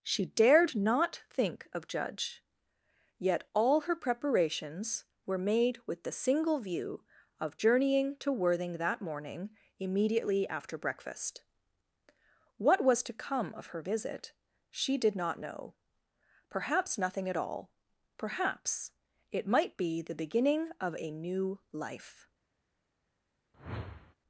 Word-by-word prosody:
She 195 - +1
dared 295 - +7
not 240 +12 +2
think - - -2
of - - -6
Judge, - - -4 0.8
yet 185 -2 +1
all 255 +9 +5
her 345 +3 0
preparations 230 - 0 0.2
were 190 0 -1
made 230 +6 +2
with 170 +1 -6
the - - -4
single 310 +4 +2
view 190 -10 -5 0.3
of 155 0 -5
journeying 275 +4 +4
to 280 - -1
Worthing 175 -6 +1
that 170 +4 -1
morning 160 +3 -7 0.3
immediately 195 +1 +1
after - - -6
breakfast. - - -5 1.1
What 380 - +5
was 250 -2 +5
to 235 - -8
come 255 +1 -3
of - - -12
her 165 - -7
visit, 210 +7 -4 0.4
she 275 -3 0
did 220 -5 +3
not 170 -3 -2
know. - - -10 0.7
Perhaps 370 -7 0
nothing 185 0 -2
at 185 - -1
all; - - -5 0.4
perhaps 375 +1 -2 0.4
it - - -2
might 255 - +3
be 165 -2 -2
the 165 0 -8
beginning 275 - +1
of 180 -3 -3
a 160 - -6
new 190 +5 -3
life. 155 0 -10
210 Hz, 125 wpm, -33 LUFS, 180-270 Hz, 1.1 s, dared